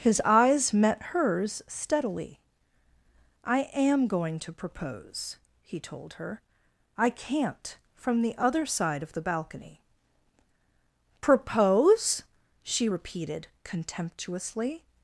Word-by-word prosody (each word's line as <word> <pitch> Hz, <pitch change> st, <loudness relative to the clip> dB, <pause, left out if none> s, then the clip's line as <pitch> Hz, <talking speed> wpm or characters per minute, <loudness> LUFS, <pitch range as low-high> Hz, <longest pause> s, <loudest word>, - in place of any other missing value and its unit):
His 225 Hz, -4 st, +4 dB
eyes 250 Hz, +5 st, +6 dB
met 215 Hz, +1 st, +4 dB
hers 210 Hz, -, 0 dB
steadily. 290 Hz, -, -3 dB, 1.0 s
"I 265 Hz, +5 st, 0 dB
am 275 Hz, -2 st, +3 dB
going 165 Hz, -5 st, -3 dB
to 170 Hz, -, -10 dB
propose," 170 Hz, +1 st, -9 dB, 0.3 s
he -, -, -10 dB
told -, -, -14 dB
her. -, -, -10 dB, 0.6 s
"I 235 Hz, -, +3 dB
can't 255 Hz, +5 st, -5 dB, 0.2 s
from 235 Hz, -2 st, 0 dB
the 230 Hz, 0 st, -2 dB
other 285 Hz, +6 st, +2 dB
side 160 Hz, -, -1 dB
of 160 Hz, -, -11 dB
the 165 Hz, -, -4 dB
balcony." 160 Hz, -2 st, -7 dB, 1.4 s
"Propose!" 265 Hz, -, +5 dB, 0.4 s
she 235 Hz, -3 st, 0 dB
repeated 165 Hz, -5 st, -5 dB, 0.2 s
contemptuously. 180 Hz, -, -7 dB
225 Hz, 105 wpm, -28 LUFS, 175-265 Hz, 1.4 s, eyes